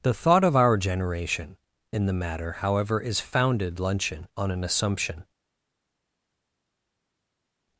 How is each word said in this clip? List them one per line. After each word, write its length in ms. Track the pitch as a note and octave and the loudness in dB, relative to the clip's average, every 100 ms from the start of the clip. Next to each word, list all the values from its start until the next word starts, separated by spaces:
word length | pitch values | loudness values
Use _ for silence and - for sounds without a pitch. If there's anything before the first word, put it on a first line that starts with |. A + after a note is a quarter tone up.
The 120 | B2+ | -2
thought 280 | A2+ E3 F3+ | 0 4 4
of 120 | F#3 | 6
our 220 | C3+ B2 G#2+ | 6 6 4
generation 800 | F#2+ F#2 F2+ E2+ E2 - E2 F#2+ _ _ _ | 2 -2 -2 -4 -4 -6 -6 -18 _ _ _
in 140 | A2+ G2 | 0 0
the 60 | |
matter, 400 | F#2 F2 D#2+ E2 | 0 -2 -4 -6
however, 460 | - G2 G2+ G#2 A2 | -2 0 0 0 -2
is 200 | A#2+ G#2 | -2 -4
founded 600 | - B2+ C3 A#2+ F#2 E2+ | -2 0 2 2 -2 -2
luncheon 480 | F#2 G2 - D#2+ E2 | -2 0 -2 -6 -12
on 140 | - G2 | -6 -4
an 140 | F#2 | -2
assumption. 640 | F2+ - G#2 G2 - E2 - _ _ _ _ _ _ _ _ _ _ _ _ _ _ _ _ _ _ _ _ _ _ _ _ | -2 0 0 -2 -4 -8 -16 _ _ _ _ _ _ _ _ _ _ _ _ _ _ _ _ _ _ _ _ _ _ _ _